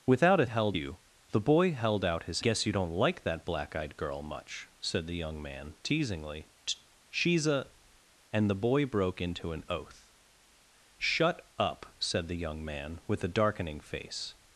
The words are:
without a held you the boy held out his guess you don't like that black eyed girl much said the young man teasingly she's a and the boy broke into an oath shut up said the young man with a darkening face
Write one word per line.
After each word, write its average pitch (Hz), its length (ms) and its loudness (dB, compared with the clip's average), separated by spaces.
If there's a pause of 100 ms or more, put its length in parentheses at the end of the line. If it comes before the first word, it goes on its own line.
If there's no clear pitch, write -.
without 170 340 8
a 135 60 6
held 110 320 2
you 73 240 -4 (340)
the 120 80 4
boy 156 320 6
held 110 320 0
out 82 200 0
his - 180 -6
guess - 280 0
you 107 60 0
don't 95 180 0
like 117 320 0
that 82 220 -4
black 78 320 -4
eyed 76 200 -6
girl 73 260 -6
much - 460 -12 (120)
said 85 260 -4
the 87 80 -6
young 80 260 -6
man 71 420 -10
teasingly 80 680 -4 (580)
she's 165 380 2
a 139 220 0 (640)
and 107 180 4
the 101 40 2
boy 123 320 2
broke 98 340 0
into 87 320 -4
an 78 160 -8
oath - 440 -8 (880)
shut - 500 0 (100)
up 90 400 -2
said 87 300 -2
the 87 80 -4
young 78 280 -6
man 76 420 -8
with 104 160 0
a 95 60 -2
darkening 85 520 0
face - 540 -10 (220)